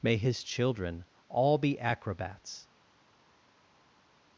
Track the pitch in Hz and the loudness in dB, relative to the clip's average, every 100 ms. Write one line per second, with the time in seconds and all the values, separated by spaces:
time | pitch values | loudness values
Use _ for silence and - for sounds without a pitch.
0 | 123 113 127 117 - - 127 113 87 85 | 4 4 2 0 -6 0 0 0 -4 -6
1 | 87 _ _ 120 135 151 147 139 117 117 | -14 _ _ 2 4 4 2 0 -2 -2
2 | 107 90 90 98 - - - _ _ _ | -4 -6 -8 -10 -16 -16 -18 _ _ _
3 | _ _ _ _ _ _ _ _ _ _ | _ _ _ _ _ _ _ _ _ _
4 | _ _ _ | _ _ _